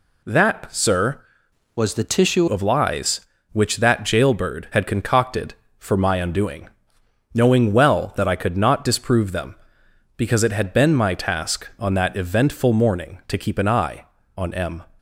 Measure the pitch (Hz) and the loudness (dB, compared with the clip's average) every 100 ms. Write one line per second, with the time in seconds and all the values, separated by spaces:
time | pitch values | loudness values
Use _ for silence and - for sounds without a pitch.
0 | _ _ - 120 208 - - - - 90 | _ _ -2 2 2 -2 -12 -4 0 2
1 | 110 147 _ _ _ _ _ - 107 - | 0 -4 _ _ _ _ _ -4 -2 -2
2 | 107 - 185 190 170 95 98 127 101 73 | -2 0 2 2 0 0 0 0 0 -2
3 | - - _ _ _ 107 104 - 117 - | -6 -8 _ _ _ -2 0 2 0 0
4 | 107 110 139 101 87 73 - 107 98 101 | 0 2 2 0 -4 -8 -2 -2 0 -4
5 | - 127 123 113 - - _ _ - 98 | 0 0 0 -6 -8 -16 _ _ -2 0
6 | 95 92 87 85 101 73 - _ _ _ | 2 0 -2 -2 -4 -6 -18 _ _ _
7 | _ _ _ 117 120 127 113 104 143 92 | _ _ _ 2 4 6 4 4 4 4
8 | 87 - 92 90 95 87 110 139 127 - | -2 -2 -2 0 -2 0 0 0 -2 -4
9 | - 117 101 87 65 - _ _ _ _ | 0 0 0 -6 -10 -16 _ _ _ _
10 | _ - 117 117 113 104 95 113 147 147 | _ -6 -2 2 0 -2 -2 2 4 2
11 | 101 90 - 85 80 - - - 101 95 | 0 -2 -4 -6 -6 -8 -10 -6 -2 0
12 | 90 101 87 107 147 - 127 110 117 90 | 0 -2 -2 0 0 0 2 4 2 0
13 | 76 87 - 98 - 101 101 117 80 - | -8 -16 -8 -6 -4 -2 0 0 -2 -8
14 | - _ _ - 87 92 85 85 - _ | -20 _ _ -8 -6 -4 -6 -8 -16 _